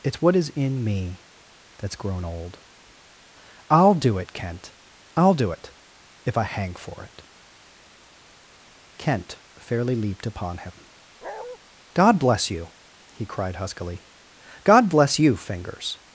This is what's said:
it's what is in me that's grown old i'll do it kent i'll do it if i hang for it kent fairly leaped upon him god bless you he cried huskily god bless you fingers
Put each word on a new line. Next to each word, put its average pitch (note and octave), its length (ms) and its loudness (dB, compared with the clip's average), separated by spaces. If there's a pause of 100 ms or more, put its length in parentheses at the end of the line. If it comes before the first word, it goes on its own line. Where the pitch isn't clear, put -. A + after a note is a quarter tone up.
it's - 180 -4
what F3 140 4
is E3 140 2
in C3+ 340 -2
me F#2+ 420 -4 (520)
that's - 180 -8
grown F2+ 300 -6
old E2+ 340 -10 (1080)
i'll F3+ 240 6
do C3 240 0
it F#2 160 -8
kent E2+ 400 -12 (420)
i'll F#3 180 4
do B2 180 0
it - 240 -10 (520)
if A#2+ 120 -2
i A2 60 0
hang F#2+ 320 -6
for - 280 -14
it - 200 -20 (1700)
kent G#2+ 420 -4 (180)
fairly A#2+ 380 -2
leaped G#2+ 300 -4
upon F2 340 -8
him - 260 -18 (1080)
god F#3+ 260 6
bless B2 300 2
you E2 220 -8 (400)
he A2 140 -10
cried F#2 300 -6
huskily F2+ 500 -10 (580)
god A3 240 8
bless D3+ 300 4
you C#3+ 180 4
fingers - 640 -10 (160)